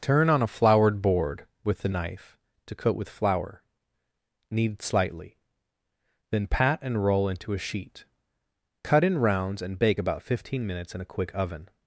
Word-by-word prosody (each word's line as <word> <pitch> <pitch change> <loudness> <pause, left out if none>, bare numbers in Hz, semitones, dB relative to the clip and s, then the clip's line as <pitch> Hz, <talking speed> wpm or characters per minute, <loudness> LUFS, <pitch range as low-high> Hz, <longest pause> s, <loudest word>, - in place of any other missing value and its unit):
Turn 155 +4 +5
on 150 - +5
a 115 - +3
floured 110 -1 +5
board, 90 -7 0 0.2
with - - -2
the 100 - 0
knife, 90 -3 -6 0.3
to - - -8
coat - - 0
with - - -7
flour; - - -2 0.9
knead 110 -1 -1
slightly - - -1 0.9
then 105 -2 -1
pat 130 +8 +2
and 120 -7 -2
roll 100 0 +3
into 95 +2 -6
a 100 - -2
sheet; 95 +1 -8 0.8
cut 150 +3 +5
in 185 -2 +2
rounds 100 -4 +1
and 95 +1 -7
bake 105 -2 +3
about 100 -3 -2
fifteen 125 -1 -4
minutes 90 -2 -8
in 90 - -8
a 95 - -11
quick 95 -4 -5
oven. 90 -3 -5
100 Hz, 165 wpm, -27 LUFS, 95-115 Hz, 0.9 s, Turn